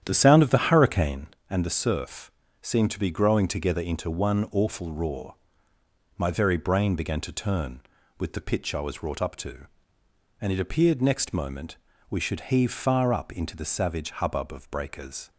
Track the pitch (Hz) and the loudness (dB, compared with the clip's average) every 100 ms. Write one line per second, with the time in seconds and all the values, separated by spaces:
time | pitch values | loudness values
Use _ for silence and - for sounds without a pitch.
0 | - - 139 156 143 123 - 165 139 - | -4 6 10 10 8 2 6 6 6 4
1 | 76 67 76 _ _ 95 85 - 123 85 | 0 -2 -10 _ _ -2 -2 -2 0 0
2 | 65 - - _ _ _ - 117 107 101 | -4 -14 -20 _ _ _ -2 0 0 0
3 | 98 82 104 107 95 - 92 85 87 82 | -4 2 4 4 2 0 0 0 -2 -4
4 | 85 82 101 104 104 101 104 - 87 78 | -4 -2 0 0 0 0 -2 -4 -8 -4
5 | 82 67 64 - _ _ _ _ _ _ | -4 -4 -10 -18 _ _ _ _ _ _
6 | _ - 90 87 101 87 92 95 104 85 | _ -4 -2 2 2 2 2 2 2 0
7 | 80 78 - - 104 95 67 64 _ _ | -2 -4 -6 -6 -2 -2 -4 -10 _ _
8 | _ _ 90 - - 117 - 73 73 69 | _ _ -6 -6 -4 -4 -2 -4 -6 -6
9 | 78 71 90 - 73 - 71 _ _ _ | -8 -4 -4 -4 -12 -14 -20 _ _ _
10 | _ _ _ _ 104 95 92 - 170 143 | _ _ _ _ -4 -2 -2 2 2 4
11 | 131 131 - 87 69 69 78 - _ _ | 0 0 -2 -4 -4 -8 -12 -14 _ _
12 | _ 95 - - - 131 123 - - 127 | _ -6 -4 -6 0 0 2 0 -2 2
13 | 123 104 - - 82 78 78 - 92 80 | 2 0 -4 -8 -8 -6 -8 -4 -2 -2
14 | 76 - 87 71 69 69 - 73 71 - | -8 -4 -2 -2 -6 -12 -10 -8 -8 -10
15 | 67 - - | -12 -14 -16